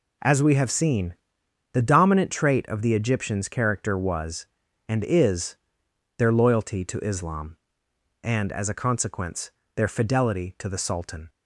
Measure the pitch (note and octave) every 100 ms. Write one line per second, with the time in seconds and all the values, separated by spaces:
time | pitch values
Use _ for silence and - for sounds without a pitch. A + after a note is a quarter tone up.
0 | _ _ C3 C#3 D3+ C#3 - - E3 A#2
1 | F2 - _ _ _ _ _ C3 A#2 D3+
2 | F#3+ F#3+ - - D3 C3 - G#2 A2+ G#2+
3 | A2 B2+ - G2+ G2 - A2 G2+ G#2+ F#2+
4 | F#2 E2 D#2+ E2 - _ _ _ - A2
5 | - F3 B2 F2 - - _ _ _ _
6 | _ - A#2 A2+ A#2+ A#2 - G2 F2+ -
7 | G#2+ F#2 E2+ D#2 D#2 E2 _ _ _ _
8 | _ _ - A2+ G2 - G#2 G#2 B2+ A#2+
9 | G#2+ - F2 - - _ _ - G#2 -
10 | A2 C3 B2 F#2 F2+ _ G2 F#2 - F2+
11 | E2+ D#2+ D#2 _